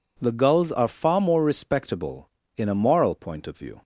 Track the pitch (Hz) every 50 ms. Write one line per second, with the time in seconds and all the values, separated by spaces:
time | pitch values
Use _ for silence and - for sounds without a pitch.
0 | _ _ _ - 123 120 117 117 131 139 156 170 175 160 - 123 120 113 - -
1 | - 160 170 196 202 175 165 160 156 151 139 - - _ 143 139 - - 104 87
2 | 82 69 65 67 - _ _ _ _ _ _ - 110 104 101 101 104 123 156 175
3 | 143 98 - _ - 87 80 76 - 78 71 - 71 60 52 55 _